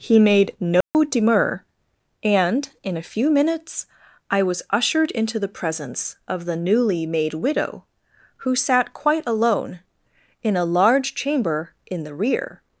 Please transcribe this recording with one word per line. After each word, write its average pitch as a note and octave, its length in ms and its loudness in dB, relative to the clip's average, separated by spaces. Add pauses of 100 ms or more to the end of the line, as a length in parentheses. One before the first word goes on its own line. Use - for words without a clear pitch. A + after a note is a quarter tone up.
He A3+ 160 4
made G#3 420 4
no F3+ 440 2
demur, A3 600 0 (600)
and G#3 440 2 (140)
in F3+ 160 -6
a E3 60 -6
few B3 260 -2
minutes D#4 560 0 (460)
I G3+ 100 2
was F#3 300 -2
ushered D#4 400 0
into A3 260 -4
the G3 160 -4
presence D#3 640 -6 (120)
of F3 180 -6
the E3+ 100 -4
newly F3+ 500 0
made D#3+ 300 -2
widow, F#3+ 500 -4 (520)
who B3+ 180 -2
sat B3+ 400 -2
quite D#4 320 0
alone, G#3+ 540 0 (600)
in G3+ 160 0
a F3 80 0
large G#3 480 2
chamber F3+ 600 -2 (100)
in E3+ 180 -6
the D3 120 -10
rear. G#3 480 -4 (160)